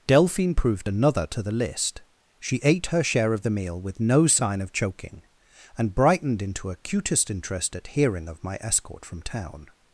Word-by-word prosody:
Delphine 175 +5 +5
proved 105 -8 -1
another 115 +10 +2
to 115 - -6
the 105 0 -6
list. 115 +1 -2 0.4
She 125 - -3
ate 160 +5 +3
her 170 -1 +1
share 110 -3 +2
of 105 - -4
the 115 - -2
meal 90 -4 -4
with 95 +3 -10
no 130 +8 +5
sign 100 -10 +4
of 95 0 -9
choking, 95 - -5 0.6
and 110 -5 -2
brightened 135 - +3
into 95 -1 -7
acutest 170 - 0
interest 90 -3 -4
at 90 - -14
hearing 105 - +1
of 80 +2 -15
my 95 +1 -7
escort 110 +1 0
from 85 -3 -13
town. 75 -3 -11
110 Hz, 180 wpm, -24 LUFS, 95-140 Hz, 0.6 s, Delphine